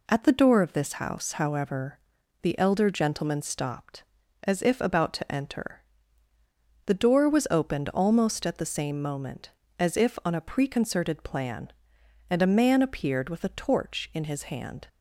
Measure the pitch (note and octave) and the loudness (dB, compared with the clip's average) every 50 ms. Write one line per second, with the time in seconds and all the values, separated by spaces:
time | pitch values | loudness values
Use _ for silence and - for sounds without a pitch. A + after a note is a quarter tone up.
0 | _ - G#3 A3 - D#4 C4 - C#4 C4 A#3+ G#3+ F3+ D#3 - D3+ C#3+ - - - | _ 0 0 4 4 2 6 6 6 6 8 6 4 2 0 -4 -4 -4 -6 -8
1 | - - - - - - - - D#3 D3 D3 D3 C#3+ - C#3 C3 C3 C#3+ - _ | -6 -6 -6 -6 -8 -8 -4 -2 -2 -2 -2 -4 -4 -4 -4 -6 -6 -8 -12 _
2 | _ _ _ _ _ _ _ _ - F3 - - F#3 G3 G3 G3+ G#3+ G3+ F#3 - | _ _ _ _ _ _ _ _ -4 -2 0 2 2 2 4 4 2 0 2 0
3 | D#3 D3 D3 - E3 D3+ D3 D3 - - - - C#3 B2+ B2 B2+ _ _ - - | -2 -2 0 -2 -4 -2 -2 -4 -4 -8 -6 -6 -6 -6 -6 -10 _ _ -20 -20
4 | _ _ _ _ _ _ _ _ - - G3 F#3 - B3 B3+ - - F#3 - E3+ | _ _ _ _ _ _ _ _ -4 -4 -2 0 0 0 0 0 -2 0 0 0
5 | D#3+ - - - - - D3+ C#3 C#3 - - - - - - - _ _ _ _ | 0 -2 -4 -8 -8 -6 -6 -6 -6 -8 -12 -12 -12 -12 -14 -16 _ _ _ _
6 | _ _ _ _ _ _ _ _ _ _ _ _ _ _ _ _ _ - G3+ F#3 | _ _ _ _ _ _ _ _ _ _ _ _ _ _ _ _ _ -2 0 2
7 | - A#3+ B3+ C#4 D4 D4+ D4 D4+ - - - D#3+ D3+ - D#3 C#3+ C#3+ - - - | 4 4 6 6 4 4 4 2 2 2 0 0 0 0 -4 -4 -4 -4 -2 0
8 | F#3 G#3 A3+ A#3 A3+ A3 - - - F3 E3+ - E3 - - - D3 D3 C#3+ D3 | 2 4 4 4 4 2 -2 -2 -4 -4 -4 -4 -8 -6 -4 -4 -4 -4 -4 -4
9 | C#3+ C#3+ C#3+ C#3 C3+ C3 C3+ - - - _ _ _ _ _ - F3 E3+ - - | -4 -6 -6 -6 -8 -10 -12 -14 -18 -20 _ _ _ _ _ -2 -2 0 2 2
10 | A3+ B3 - - _ F3 E3+ E3 - - - - C4+ C4 - B3 A3 - - F3+ | 0 0 0 -2 _ -2 -2 -2 -6 -4 0 0 0 2 2 -2 0 0 0 -2
11 | E3+ - D#3 - _ - - C#3 C3 B2 A2+ - - - _ _ _ _ _ _ | -2 -2 -4 -6 _ -8 -6 -4 -4 -4 -6 -10 -12 -14 _ _ _ _ _ _
12 | _ _ _ _ _ _ F3+ E3+ F#3 F#3 G3 A3 A#3+ B3+ C4 C4 C4 C4 - - | _ _ _ _ _ _ 0 2 4 4 4 4 4 4 4 4 2 0 -2 -4
13 | - C#3+ C3 C3 C3 F3 E3 - - F#3+ - - - - C4 F#3+ - - - - | -2 -2 -2 -2 -2 -4 -6 -6 -6 -8 -8 -6 -2 0 0 0 0 -4 -10 -10
14 | - - - D#3+ D#3 D3+ D3 C#3+ - - D#3 A#2+ A#2+ - - C3 - - _ _ | -10 -8 -6 -6 -6 -6 -6 -8 -8 -10 -10 -10 -10 -10 -12 -14 -16 -20 _ _